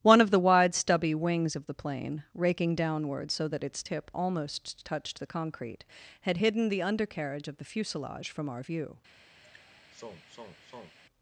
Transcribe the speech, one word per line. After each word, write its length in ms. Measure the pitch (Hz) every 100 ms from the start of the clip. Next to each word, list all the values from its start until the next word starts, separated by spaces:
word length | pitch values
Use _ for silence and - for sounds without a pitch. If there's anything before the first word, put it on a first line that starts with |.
One 160 | 214 226
of 120 | 214
the 80 | 190
wide 340 | 180 180 180
stubby 400 | - - 170 160
wings 420 | 156 170 170 160
of 120 | 147 139
the 80 |
plane, 480 | 139 147 135 131 147 -
raking 400 | - 180 175 170
downward 560 | 170 160 156 151 135 151
so 180 | - 156
that 160 | 151
its 200 | 143 -
tip 280 | - 156 -
almost 720 | - 180 180 147 - - - -
touched 340 | 151 - -
the 60 | 139
concrete, 580 | 170 160 - 120 - - - - -
had 160 | -
hidden 340 | 170 220 220 226
the 140 | 196
undercarriage 640 | 180 214 208 - 147 143 151
of 100 | 143
the 80 |
fuselage 640 | 143 220 214 160 123 - -
from 180 | - 147
our 140 | 123
view. 380 | 127 165 143 110 _ - - - - - - - - - 117 87 - - 107 82 - 123 90 _ _ _